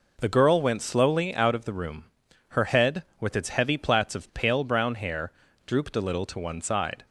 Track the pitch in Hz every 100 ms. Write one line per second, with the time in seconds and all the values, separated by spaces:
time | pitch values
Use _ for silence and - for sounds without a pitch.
0 | _ - 113 127 143 170 135 110 - 123
1 | 135 160 175 117 117 117 117 95 85 78
2 | - _ _ _ _ - 110 127 123 165
3 | - _ 107 - - - 127 151 - 113
4 | 104 95 - - 117 131 131 117 120 113
5 | 98 80 85 _ _ _ - 123 147 113
6 | 95 87 95 - 85 82 - 107 85 -
7 | -